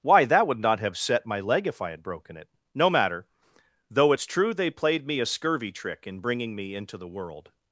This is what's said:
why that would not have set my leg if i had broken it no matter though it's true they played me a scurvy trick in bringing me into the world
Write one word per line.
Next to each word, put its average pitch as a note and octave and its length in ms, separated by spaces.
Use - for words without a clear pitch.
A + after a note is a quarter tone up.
why D#3+ 220
that F3 220
would C3 100
not A2 220
have G2+ 180
set - 300
my G#2+ 140
leg C3 260
if - 120
i F2 120
had D#2+ 100
broken E2+ 340
it D#2+ 140
no E3 160
matter F#2+ 380
though C#3 240
it's - 160
true G#3+ 260
they F3+ 160
played D#3 380
me D3 120
a A#2+ 60
scurvy C#3 460
trick - 340
in F#2+ 140
bringing A#2+ 340
me G2 220
into G2+ 220
the F2 100
world F2 420